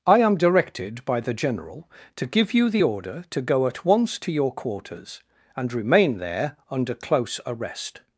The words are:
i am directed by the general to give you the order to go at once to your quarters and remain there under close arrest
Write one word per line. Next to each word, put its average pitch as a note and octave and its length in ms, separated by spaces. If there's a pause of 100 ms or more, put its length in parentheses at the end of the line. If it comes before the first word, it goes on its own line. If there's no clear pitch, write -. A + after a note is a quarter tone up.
i G3 120
am G#3+ 180
directed D#3+ 680
by A#2+ 160
the B2 120
general A2+ 540 (280)
to - 100
give G#3+ 300
you A#3 160
the G#3 120
order G#2+ 500
to C#3+ 100
go C3 260
at - 180
once G#3+ 340
to - 120
your C#3+ 220
quarters F#2+ 680 (360)
and B2+ 160
remain B2 460
there F2+ 380 (140)
under B2 240
close - 500
arrest - 560 (160)